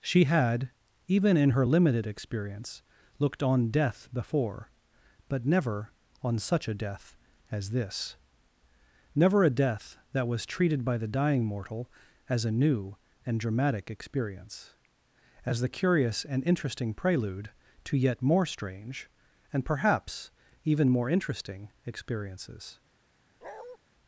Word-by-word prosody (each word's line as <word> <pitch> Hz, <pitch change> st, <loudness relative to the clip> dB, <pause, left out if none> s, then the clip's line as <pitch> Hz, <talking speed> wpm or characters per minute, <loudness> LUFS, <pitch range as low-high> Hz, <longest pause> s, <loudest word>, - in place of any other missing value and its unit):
She 180 Hz, 0 st, +6 dB
had, 130 Hz, -5 st, +2 dB, 0.4 s
even 195 Hz, 0 st, +5 dB
in 140 Hz, -2 st, +6 dB
her 135 Hz, 0 st, +4 dB
limited 130 Hz, -5 st, +4 dB
experience, 105 Hz, +1 st, -8 dB, 0.3 s
looked 145 Hz, 0 st, -1 dB
on 130 Hz, -4 st, +3 dB
death 145 Hz, -7 st, 0 dB
before, 125 Hz, -3 st, -3 dB, 0.6 s
but 135 Hz, -3 st, -3 dB
never 120 Hz, -, +1 dB, 0.3 s
on 120 Hz, -2 st, 0 dB
such 145 Hz, +9 st, 0 dB
a 110 Hz, -, -1 dB
death 100 Hz, -3 st, -9 dB, 0.3 s
as 105 Hz, -1 st, -5 dB
this, 120 Hz, -6 st, -3 dB, 1.0 s
never 190 Hz, +5 st, +6 dB
a 160 Hz, -, +7 dB
death 125 Hz, -4 st, -1 dB
that 130 Hz, -3 st, 0 dB
was 120 Hz, -2 st, -2 dB
treated 155 Hz, -8 st, +1 dB
by 125 Hz, -1 st, 0 dB
the 110 Hz, -1 st, -4 dB
dying 135 Hz, +1 st, +2 dB
mortal 110 Hz, +3 st, -6 dB, 0.4 s
as 120 Hz, -2 st, +1 dB
a 110 Hz, -, 0 dB
new 110 Hz, -6 st, +1 dB, 0.3 s
and 115 Hz, -2 st, -1 dB
dramatic 115 Hz, -1 st, 0 dB
experience, 105 Hz, -3 st, -8 dB, 0.7 s
as 125 Hz, -1 st, -1 dB
the 125 Hz, -, 0 dB
curious 155 Hz, -, +2 dB
and 135 Hz, -1 st, -3 dB
interesting 140 Hz, -9 st, 0 dB
prelude 110 Hz, -, -1 dB, 0.3 s
to 140 Hz, -, 0 dB
yet 130 Hz, -1 st, +1 dB
more 170 Hz, +8 st, +4 dB
strange, 105 Hz, -1 st, -9 dB, 0.4 s
and -, -, -1 dB
perhaps -, -, 0 dB, 0.4 s
even 150 Hz, -3 st, +4 dB
more 125 Hz, 0 st, +2 dB
interesting, 105 Hz, -, -3 dB, 0.2 s
experiences 105 Hz, -5 st, -9 dB
125 Hz, 125 wpm, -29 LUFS, 110-145 Hz, 1.0 s, a